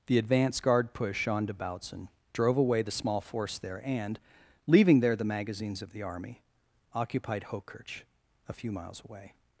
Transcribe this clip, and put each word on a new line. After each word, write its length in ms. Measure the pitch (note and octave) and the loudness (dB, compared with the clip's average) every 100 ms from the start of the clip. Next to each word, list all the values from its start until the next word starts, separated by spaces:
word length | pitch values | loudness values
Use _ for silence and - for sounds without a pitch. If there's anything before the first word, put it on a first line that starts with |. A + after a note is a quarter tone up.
| - | 4
The 100 | B2 | 2
advance 420 | A2 B2+ C3 - | 4 2 2 0
guard 340 | C3 A#2+ A#2 | 2 2 2
push 340 | - G#2+ G2+ - | -4 -6 -2 -2
on 200 | G#2+ G#2 | 0 -2
to 60 | |
Bautzen, 560 | G2 F#2 F2+ - F2+ F#2+ _ _ | -4 -8 -8 -10 -12 -14 _ _
drove 240 | - A#2 B2+ | 0 2 4
away 240 | B2+ A2+ | 2 2
the 100 | G#2 | 0
small 300 | - A2 G#2 | -4 -2 -2
force 380 | - A2+ G2+ - | -4 -6 -6 -6
there 220 | F#2+ F#2+ | -10 -8
and, 340 | B2+ B2+ G#2 G#2+ _ _ _ _ - | -6 -4 -4 -8 _ _ _ _ 6
leaving 320 | F3 F#3+ C#3 | 8 10 8
there 160 | A#2+ | 6
the 80 | A2 | 0
magazines 580 | G#2+ G#2 G#2 G2+ G#2+ F#2+ | -2 -2 -4 -6 -6 -8
of 120 | G2 | -10
the 100 | G#2 | -10
army, 380 | G2 F2 G#2 A#2+ _ _ _ _ _ | -8 -8 -12 -14 _ _ _ _ _
occupied 520 | A#2 A#2 C3 - G#2 | -6 -2 -4 -4 -6
Hochkirch, 580 | - G#2 - - - - - _ _ _ - | -6 -10 -10 -18 -14 -16 -16 _ _ _ -14
a 40 | |
few 180 | - A#2 | -10 -6
miles 300 | G2 F2 F#2 A2+ | -6 -8 -14 -16
away. 260 | G2+ G2 _ _ _ | -18 -18 _ _ _